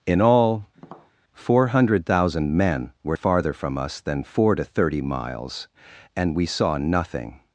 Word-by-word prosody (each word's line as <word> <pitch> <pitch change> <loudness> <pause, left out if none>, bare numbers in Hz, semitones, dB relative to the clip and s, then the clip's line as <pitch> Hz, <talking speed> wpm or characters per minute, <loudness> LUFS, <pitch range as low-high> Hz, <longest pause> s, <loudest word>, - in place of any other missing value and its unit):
In 90 -1 +3
all, 115 -2 +4 0.7
four 125 +1 +2
hundred 115 -8 +3
thousand 85 -5 +1
men 85 -9 0
were 80 +1 -3
farther 90 -5 0
from 70 -1 -6
us 70 +2 -6
than 70 -2 -5
four 110 -3 +2
to - - -3
thirty 75 -2 -1
miles 65 -2 -7 0.5
and 90 -3 -1
we 85 0 -1
saw 80 -3 0
nothing. 85 +4 -3
85 Hz, 150 wpm, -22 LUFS, 75-100 Hz, 0.7 s, all